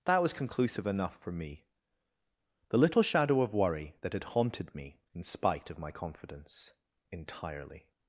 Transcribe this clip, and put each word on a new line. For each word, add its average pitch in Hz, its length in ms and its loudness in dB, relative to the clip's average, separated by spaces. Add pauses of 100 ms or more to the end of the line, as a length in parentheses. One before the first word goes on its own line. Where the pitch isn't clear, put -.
That 180 160 6
was 170 120 2
conclusive 120 540 0
enough 98 300 0
for - 140 -10
me. 78 340 -8 (1040)
The 110 80 4
little 165 260 6
shadow 143 380 4
of 113 120 0
worry 82 480 0
that - 120 -4
had 98 100 -4
haunted 117 500 -2
me 69 240 -12 (160)
in 85 80 -10
spite - 480 0
of 78 80 -12
my 78 140 -8
confidence - 840 -8 (380)
entirely. 78 800 -10 (180)